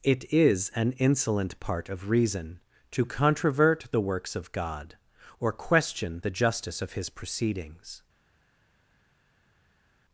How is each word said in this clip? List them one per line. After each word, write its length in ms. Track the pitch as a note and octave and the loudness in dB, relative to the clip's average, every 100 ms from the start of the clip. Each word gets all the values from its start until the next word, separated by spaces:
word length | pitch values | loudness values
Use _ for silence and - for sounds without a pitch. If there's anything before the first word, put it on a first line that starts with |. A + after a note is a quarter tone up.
It 300 | C3+ B2+ - | 2 0 2
is 380 | D#3 D3+ F#2+ - | 6 6 4 -2
an 220 | - A2+ B2+ | 0 0 2
insolent 640 | C3 C#3 - G#2 F#2 - | 2 2 0 0 -2 -6
part 280 | - E2+ - | -4 -4 -6
of 220 | F#2+ G2 | -10 2
reason, 500 | A#2+ A2+ G2 D#2+ F2+ _ _ _ | 2 4 0 -8 -14 _ _ _
to 160 | - | -2
controvert 800 | A#2+ - D3 D3+ E3 C3+ D#3 D#3+ - | -2 2 2 4 0 4 4 4 0
the 100 | A#2+ | -2
Works 340 | G2 F#2 - | 0 -4 -4
of 160 | F#2+ E2 | -8 -6
God, 440 | G2 E2 D2+ D2+ - _ _ - - | -6 -6 -8 -12 -20 _ _ -20 -4
or 120 | A#2 | -4
question 720 | - - E3 - - F#2 E2+ | -4 2 2 2 -6 -6 -4
the 100 | G2+ | -6
Justice 500 | F#2 A#2 - - - | 0 0 0 -8 -8
of 120 | F#2+ | -8
his 160 | A2 F2+ | -6 -8
proceedings. 960 | - - - A2+ F#2+ D#2 E2 - - _ _ _ _ _ _ _ _ _ _ _ _ _ _ _ _ _ _ _ _ _ | -10 -10 -4 -4 -4 -10 -16 -18 -20 _ _ _ _ _ _ _ _ _ _ _ _ _ _ _ _ _ _ _ _ _